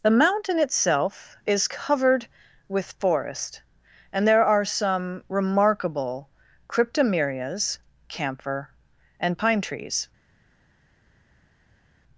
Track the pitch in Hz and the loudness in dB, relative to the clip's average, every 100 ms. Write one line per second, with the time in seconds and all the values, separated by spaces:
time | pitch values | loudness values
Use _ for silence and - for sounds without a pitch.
0 | 214 226 330 415 403 330 285 - 185 143 | 4 4 4 0 -2 0 0 0 0 0
1 | 175 - - - - 202 - - - 285 | 0 -6 -20 -10 -2 -2 -2 -6 -2 2
2 | 262 262 - _ _ _ _ 196 180 - | 4 2 -2 _ _ _ _ -4 -4 -2
3 | 190 156 117 139 - - _ _ _ _ | 0 0 -2 -8 -10 -14 _ _ _ _
4 | _ 196 208 220 220 208 202 - 202 185 | _ 0 4 4 4 2 0 -2 -2 -2
5 | 180 185 - 196 190 196 208 214 180 147 | -4 -10 -6 -2 0 4 4 2 -4 -4
6 | 131 127 143 _ _ _ - - 240 - | -6 -6 -12 _ _ _ -4 0 0 2
7 | 254 175 143 131 131 196 - - _ _ | 2 2 0 -2 -6 -6 -6 -8 _ _
8 | _ - 143 131 139 139 143 _ _ _ | _ -6 -6 -6 -6 -6 -8 _ _ _
9 | _ _ 175 175 220 220 - - - - | _ _ -4 0 0 0 -2 -8 -6 -8
10 | - _ _ _ _ _ _ _ _ _ | -8 _ _ _ _ _ _ _ _ _
11 | _ _ _ _ _ _ _ _ _ _ | _ _ _ _ _ _ _ _ _ _
12 | _ | _